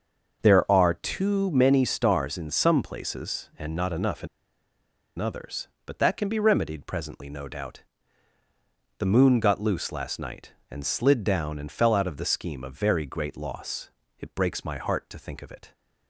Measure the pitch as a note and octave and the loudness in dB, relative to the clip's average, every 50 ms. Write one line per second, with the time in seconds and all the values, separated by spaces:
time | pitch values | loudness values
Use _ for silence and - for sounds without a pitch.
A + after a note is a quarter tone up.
0 | _ _ _ _ _ _ _ _ - G#2+ G2 F#2 - - G2+ F#2+ F2+ F2 E2+ _ | _ _ _ _ _ _ _ _ 6 8 8 8 6 6 4 4 4 4 2 _
1 | - - - - F#3+ G3+ G3+ G3 G3 F#3+ D#3 B2+ B2+ C3+ C#3 C3+ B2+ - - - | -6 -8 -4 -2 -2 0 0 0 0 2 4 4 6 6 6 4 4 0 0 0
2 | - G#2+ F#2+ D#2+ C#2 D2 - F2+ D#2+ D2+ - - - E3 E3 C#3 - - - A1+ | 2 2 2 2 0 -4 -6 -8 -6 -4 -4 2 2 4 4 2 0 -2 -8 -8
3 | - - - B1 C#2+ - - - - _ _ - D#2 D#2 D#2+ E2 F2+ F#2 E2 E2 | -8 -8 -8 -8 -8 -8 -10 -10 -12 _ _ -8 -6 -4 -2 -2 -2 -2 -2 -2
4 | G2 G#2+ D#2 - - - _ _ _ _ _ _ _ _ _ _ _ _ _ _ | -2 -2 -2 -4 -10 -14 _ _ _ _ _ _ _ _ _ _ _ _ _ _
5 | _ _ _ E2+ G2+ A2+ - - - - - - - _ _ _ _ - - _ | _ _ _ -6 -4 -4 -4 -8 -12 -10 -10 -12 -12 _ _ _ _ -12 -2 _
6 | B2+ D#3 - - G3+ G3 A3 A3 G#3 A3 G3+ A#2+ E2+ - D#2 D2 - - - F2 | 0 0 0 0 -4 -2 -2 0 2 2 2 2 0 -2 -6 -10 -8 -6 -4 -4
7 | D2+ C#2+ - _ - C#2+ C#2+ D2 C#2+ C#2 C#2+ C#2+ C#2 C2 - - _ _ _ _ | -4 -6 -10 _ -10 -10 -8 -8 -8 -8 -8 -8 -10 -10 -12 -16 _ _ _ _
8 | _ _ _ _ _ _ _ _ _ _ _ _ _ _ _ _ _ _ _ _ | _ _ _ _ _ _ _ _ _ _ _ _ _ _ _ _ _ _ _ _
9 | G2 F#2+ G2+ B2 C3+ C3+ B2+ A#2 G2+ G#2 G2 - G#2 A2 G2 E2 - - D#2 C#2+ | 0 4 6 6 8 8 6 4 4 2 0 2 0 -2 0 0 -4 -6 -6 -6
10 | C2 - - - D2 B1 A1 - - - _ _ _ _ - C#2+ D2 - - - | -6 -6 -6 -8 -8 -8 -8 -12 -16 -20 _ _ _ _ -10 -8 -6 -6 -4 2
11 | A#2+ C3+ C#3+ A#2+ G2 G#2 F#2+ F2 D#2 D2+ D#2 D2 D2 D2 - - A#2+ A#2 A2 G2+ | 4 4 4 4 2 0 0 0 0 -2 -4 -6 -8 -10 -2 2 2 4 4 2
12 | F#2+ F2 D2+ C#2 E2+ - - - - F2 D2 C2 C2 C2+ C2+ - G#2 G#2+ F#2+ E2 | 0 0 -2 -4 -4 -4 -4 -4 -4 -6 -6 -6 -8 -10 -6 -2 0 2 2 0
13 | D2+ C#2 - D#2+ D2+ D2+ - C#2+ D2+ C#2+ - - - - - - - _ _ _ | -2 -4 -4 -6 -6 -6 -6 -8 -8 -8 -8 -10 -10 -12 -12 -12 -12 _ _ _
14 | _ _ _ _ - - _ - F#2+ F2+ - - - D#2+ C#2+ C2 - - G2 - | _ _ _ _ -16 -12 _ -2 -2 0 -2 -4 -6 -6 -6 -6 -4 -2 -4 -4
15 | _ _ - D#2 - - D2 - - - - - - - _ _ _ _ _ _ | _ _ -18 -14 -10 -10 -10 -10 -12 -14 -14 -18 -18 -20 _ _ _ _ _ _
16 | _ | _